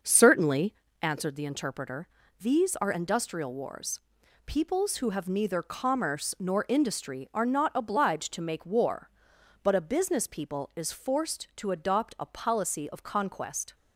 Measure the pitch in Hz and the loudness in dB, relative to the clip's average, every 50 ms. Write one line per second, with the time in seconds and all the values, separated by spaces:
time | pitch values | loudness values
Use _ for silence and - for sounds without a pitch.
0 | _ - - - 233 247 - - 165 147 135 139 175 214 _ _ _ _ _ _ | _ 4 6 10 10 10 10 8 4 2 2 2 0 0 _ _ _ _ _ _
1 | - 160 151 147 - 156 139 143 147 143 143 - - 139 131 - 135 123 127 139 | 0 0 0 0 -4 -6 -4 -4 -6 -6 -6 -4 -6 -6 -6 -6 -8 -6 -6 -8
2 | 180 _ _ _ _ _ _ _ 180 226 277 330 370 370 - - 202 196 - 175 | -10 _ _ _ _ _ _ _ -2 2 4 4 4 2 0 -2 -2 -2 0 -2
3 | 175 165 202 240 233 - - 170 151 127 123 139 135 - - - - - - - | 0 0 0 0 0 -4 -4 -4 -4 -4 -6 -8 -8 -10 -10 -10 -8 -8 -8 -8
4 | _ _ _ _ _ _ _ _ _ - - 285 311 - 381 370 403 403 - - | _ _ _ _ _ _ _ _ _ -2 -2 -2 0 0 0 0 0 0 -2 -2
5 | 262 226 185 196 170 180 185 202 214 202 185 175 165 _ - - - 254 262 254 | -2 -2 -2 -2 -2 -2 -2 0 0 0 -2 -4 -4 _ -10 -2 0 0 0 2
6 | 196 147 143 151 - - - _ 190 180 185 208 - - 240 294 302 220 - - | 0 -2 -2 -2 -4 -6 -6 _ -2 0 0 0 0 2 2 4 4 2 0 -6
7 | - - 131 131 135 - - 208 233 247 262 285 302 - - 269 226 208 202 277 | -8 -8 -10 -10 -10 -6 -2 0 0 2 2 2 0 0 0 -4 -4 0 2 2
8 | 294 208 160 156 - - - - 170 165 160 156 - 165 196 240 202 135 - - | 4 4 2 0 -4 -8 -6 -6 -4 -4 -4 -6 -6 -2 0 2 2 2 0 -4
9 | - _ _ _ _ _ _ _ - - _ _ _ 196 196 185 160 156 254 330 | -10 _ _ _ _ _ _ _ -20 -20 _ _ _ 2 2 2 0 0 0 0
10 | 381 - 349 240 - - - - 147 - 147 143 139 - _ 170 160 - - - | 2 2 0 0 0 -4 -6 -10 -8 -6 -6 -6 -6 -6 _ -8 -6 -6 -8 -6
11 | - 262 262 294 320 - - - - _ _ - - 202 185 160 - 190 190 208 | -2 0 0 0 0 -2 -6 -8 -10 _ _ -8 -4 -4 -4 -2 0 2 2 2
12 | 226 - - - - _ - - - 226 233 220 180 - - 160 147 - - - | 0 -2 -10 -12 -12 _ -12 -4 -2 0 0 0 0 -2 -4 -4 -6 -8 -10 -12
13 | _ - - 208 196 190 - - 127 - 156 - - - - _ _ _ _ | _ -4 -2 -2 -2 -2 -4 -6 -8 -6 -6 -8 -10 -10 -14 _ _ _ _